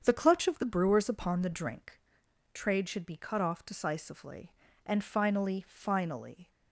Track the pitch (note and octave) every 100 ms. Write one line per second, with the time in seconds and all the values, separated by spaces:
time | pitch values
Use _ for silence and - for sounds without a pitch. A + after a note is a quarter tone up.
0 | - A#3+ D#4 F4 - D#4 B3+ F3+ F#3+ G#3
1 | G3+ A3 F3+ F3+ F3+ E3 D#3 A#2 - -
2 | _ _ _ _ _ - G#3+ F#3+ F#3+ G3+
3 | E3+ D#3 - G#3+ F3 E3+ - - E3 D#3
4 | - - - - - _ _ _ - G#3
5 | - G#3+ G#3 G3+ G3 F#3+ - - - G3
6 | E3+ B2+ A#2 - F3+ _ _